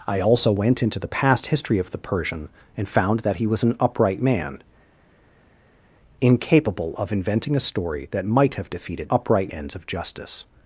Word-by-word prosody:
I 100 -1 -2
also 120 +4 +8
went 110 +5 +1
into 110 -4 -1
the 90 -3 -8
past 130 +2 +2
history 145 -8 +2
of 90 0 -5
the - - -8
Persian 75 -2 -6 0.3
and - - -7
found 110 +4 0
that 105 -3 -2
he 115 - -2
was 110 +2 -1
an 115 0 +2
upright 120 -5 0
man, 85 - -2 1.6
incapable 125 - +2
of 105 -1 -6
inventing 105 +8 -2
a 135 - +5
story 75 -6 -3
that - - -4
might 130 +6 +2
have - - -9
defeated - - -10
upright 95 0 0
ends 75 -3 -10
of - - -14
justice. - - -3
110 Hz, 175 wpm, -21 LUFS, 95-125 Hz, 1.6 s, also